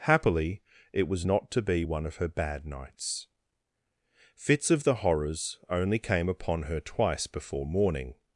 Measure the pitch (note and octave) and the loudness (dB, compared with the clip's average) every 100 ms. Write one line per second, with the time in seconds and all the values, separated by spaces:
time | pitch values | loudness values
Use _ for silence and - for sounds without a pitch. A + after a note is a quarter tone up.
0 | - D#3 A2+ E2 D#2+ G2+ _ - _ - | 4 4 4 2 -2 -6 _ -20 _ -2
1 | E2 F#2 E2+ G2+ - B2+ G2+ F2 D#2+ D#2 | 0 0 2 2 2 -2 0 0 0 -2
2 | D#2 - E2+ - D#2 C#2+ D2 C2+ C2 _ | -4 -4 -4 -2 -4 -6 -8 -12 -14 _
3 | - - - _ _ _ _ _ _ _ | -8 -8 -12 _ _ _ _ _ _ _
4 | _ _ - _ - D3 - D#3+ D3 A#2+ | _ _ -20 _ 2 2 4 4 4 2
5 | F#2 D#2 D2+ D#2+ - - - F2+ F#2+ A2+ | 2 2 0 -4 -8 -12 -4 0 2 0
6 | - F2+ F2 F2+ - E2 D2+ D#2+ - - | 0 0 0 -2 -2 -2 -2 -6 -4 0
7 | G#2 D2 - D2 - C#2 C#2 F2+ G2+ D2 | 0 0 -6 -10 -6 -6 -2 2 2 0
8 | B1+ - _ | -8 -14 _